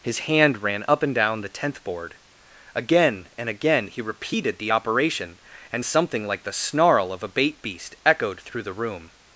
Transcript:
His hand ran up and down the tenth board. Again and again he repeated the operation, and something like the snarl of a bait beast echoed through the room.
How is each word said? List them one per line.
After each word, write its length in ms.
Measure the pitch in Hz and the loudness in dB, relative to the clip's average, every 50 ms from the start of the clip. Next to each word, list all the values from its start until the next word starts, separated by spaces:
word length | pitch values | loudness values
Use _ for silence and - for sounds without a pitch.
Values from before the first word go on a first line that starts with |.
His 180 | - 123 113 - | -4 -4 -4 -4
hand 420 | - - 156 156 151 147 123 104 | -2 2 4 6 6 4 4 0
ran 240 | 101 104 101 104 101 - | -2 -2 -2 -2 2 2
up 140 | 147 151 | 2 2
and 120 | 156 143 127 | 2 0 2
down 260 | 117 107 107 110 110 | 2 2 2 0 -4
the 80 | 101 98 | -6 -10
tenth 360 | - - - 143 135 - - | -8 -6 -6 -6 -6 -6 -8
board. 320 | 101 90 85 85 82 - - _ _ _ - - - - - - - - | -6 -6 -6 -8 -12 -14 -18 _ _ _ -20 -20 -20 -20 -20 -20 -8 -6
Again 540 | 120 117 110 160 175 170 143 107 95 90 - - | -6 0 2 4 4 4 4 2 -2 -12 -16 -12
and 120 | - 120 117 | -8 -8 -8
again 400 | 107 101 - 156 156 127 104 95 | -6 -2 2 2 2 2 0 -2
he 120 | - 127 | -8 -8
repeated 580 | 113 110 104 - - - - 226 160 120 92 - | -6 -6 -8 -8 -8 -4 -4 -2 -2 -2 -4 -2
the 140 | 113 110 | 0 0
operation, 720 | 110 113 - 113 110 123 147 160 - - 92 85 85 - - - - - - - | 0 2 2 2 2 2 2 0 0 -4 -8 -10 -12 -20 -20 -20 -20 -20 -12 -8
and 120 | - 120 | -6 -4
something 440 | 120 - - 156 175 - - 117 107 | -4 2 2 2 2 2 -2 -4 -2
like 160 | 101 101 98 | -2 -4 -4
the 100 | - 101 | -4 -8
snarl 600 | - - - - - 147 165 175 147 110 95 90 | -6 -4 -4 -2 2 4 6 6 6 4 2 0
of 100 | 95 92 | -4 -6
a 60 | 110 98 | -8 -4
bait 340 | - - 135 156 151 _ | 0 0 0 0 -2 _
beast 320 | - 110 87 82 - - - - _ | -10 -10 -10 -10 -14 -16 -16 2 _
echoed 360 | 156 160 - 127 104 92 - | 4 4 4 0 -4 -4 -8
through 220 | - - - 120 | -14 -10 -10 -8
the 100 | 104 101 | -8 -8
room. 380 | 92 101 117 113 101 87 82 82 - _ _ _ _ | -6 -6 -6 -6 -6 -8 -12 -18 -20 _ _ _ _